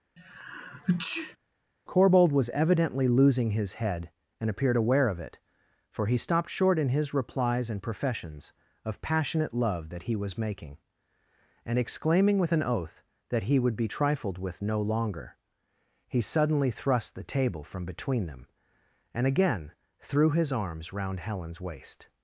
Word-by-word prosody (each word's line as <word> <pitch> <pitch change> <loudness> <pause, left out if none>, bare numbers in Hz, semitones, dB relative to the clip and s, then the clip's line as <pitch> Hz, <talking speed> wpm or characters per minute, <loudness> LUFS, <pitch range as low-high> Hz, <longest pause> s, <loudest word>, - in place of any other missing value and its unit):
Corbold 185 -2 +7
was 135 -4 +2
evidently 155 -2 +2
losing 125 -2 +5
his 105 -3 -1
head, 90 -7 -4 0.3
and 110 - 0
appeared 120 +4 +1
aware 125 +4 +4
of 90 -6 -3
it; - - -13 0.5
for 105 - -3
he 125 +2 +2
stopped 170 +7 0
short 185 -2 +3
in 150 -4 +1
his 145 +2 0
replies 125 -3 -1
and 105 -3 -5
professions 100 - -5 0.3
of 110 -2 -7
passionate 160 -2 0
love 105 -10 -1
that 85 +1 -10
he 120 - -2
was 100 -3 -4
making: 100 -10 -6 0.9
and 120 +1 0
exclaiming 185 - +3
with 175 -3 +1
an 165 -2 +3
oath 110 - -3 0.3
that - - -1
he 135 +7 +3
would 125 -4 +1
be 115 - 0
trifled 115 -5 -1
with 95 0 -7
no 105 +1 -1
longer, 110 -4 -3 0.7
he 125 - 0
suddenly 150 - +2
thrust 125 +1 -1
the - - -10
table 125 - -1
from 90 +4 -8
between 105 +6 -3
them, 70 -5 -13 0.6
and 120 +3 0
again 135 - +1 0.3
threw 150 +3 +3
his 165 -1 +2
arms 85 -10 -4
round 95 -2 -5
Helen's 90 -4 -6
waist. 85 -7 -9
120 Hz, 150 wpm, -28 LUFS, 95-140 Hz, 0.9 s, Corbold